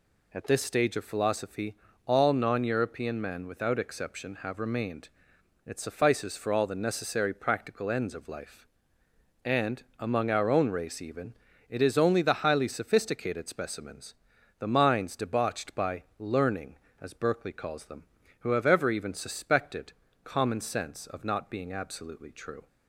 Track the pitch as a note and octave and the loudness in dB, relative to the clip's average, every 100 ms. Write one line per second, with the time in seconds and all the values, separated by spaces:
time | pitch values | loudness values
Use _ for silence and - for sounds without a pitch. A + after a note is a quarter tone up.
0 | _ _ _ F#2+ - C3+ - B2 A#2+ A2 | _ _ _ -10 0 0 2 0 0 -2
1 | - G#2+ G#2+ G#2+ - - G#2+ - _ _ | -6 0 0 0 -8 -8 -8 -10 _ _
2 | - C3 C#3+ C#3 A#2 A#2+ A#2+ A2+ A#2 - | 2 4 6 4 2 2 2 2 0 -2
3 | A#2+ A#2 G#2 F2 F2+ F2 A2 A#2+ - - | -4 -2 -4 -6 -8 -4 -2 0 -4 -6
4 | F2 - G2 G2 F#2+ F#2+ A2+ A#2+ G#2 D#2 | -8 -8 -12 -10 -10 -6 -4 -2 -4 -8
5 | - _ _ _ _ _ - - - - | -16 _ _ _ _ _ -14 -10 -10 4
6 | D3+ C#3 G2+ - G#2+ G#2+ G#2 F#2+ A2 - | 4 4 -2 -6 0 2 2 0 -2 -4
7 | - A2+ G2+ F#2 - A2 - - G2+ B2 | -4 0 0 0 -2 -2 -4 -6 -2 -2
8 | A2 E2 D2+ D2+ D2 - _ _ _ _ | -2 -6 -10 -12 -12 -20 _ _ _ _
9 | _ _ _ _ A#2+ B2+ A2 B2+ - - | _ _ _ _ -2 0 0 -4 -12 -8
10 | A2 A#2+ A2+ G#2+ G#2 C#3+ C3+ F#2 E2 - | 0 2 4 2 4 4 4 0 -4 -8
11 | E2 E2 G2 - _ _ _ A#2+ C3+ D3 | -10 -10 -12 -14 _ _ _ 2 4 6
12 | E3 F#3 D3 B2+ D#3 D3 B2+ - - A3+ | 4 4 2 2 2 2 0 -4 2 2
13 | - - F#2 E2 - - F2 - C#2+ C#2+ | 2 -4 -4 -6 -8 -8 -8 -8 -12 -16
14 | - _ _ _ _ _ G#2+ C3 C#3+ A#2 | -20 _ _ _ _ _ 0 6 6 4
15 | F#2 - F#2+ A#2+ A2+ - - - F#2+ F2+ | -2 -6 -2 2 0 -2 -8 -4 -2 -4
16 | - _ G#2+ B2+ C3+ F#2+ C#2 E2+ _ _ | -10 _ 0 4 4 2 -6 -18 _ _
17 | F#2 - G3 - G2 - E2+ D#2 - D2 | -16 -2 0 0 -6 -8 -8 -10 -12 -16
18 | - _ _ _ A#2+ A#2+ B2+ F3 C3+ A2 | -18 _ _ _ 0 2 4 4 4 0
19 | G2 F#2+ - - - C#3+ - E2 - _ | -4 -8 -10 -10 2 2 2 -12 -12 _
20 | _ _ - C#3 B2+ A2+ - A#2 D#2+ - | _ _ -4 0 2 0 -4 -4 -4 -10
21 | - - A2 G2+ - G2+ F2+ F#2+ F#2 - | -14 -8 -4 -4 -4 -10 -6 -8 -8 -10
22 | E2 D#2 D#2 - - C#2 _ _ | -12 -12 -16 -14 -14 -14 _ _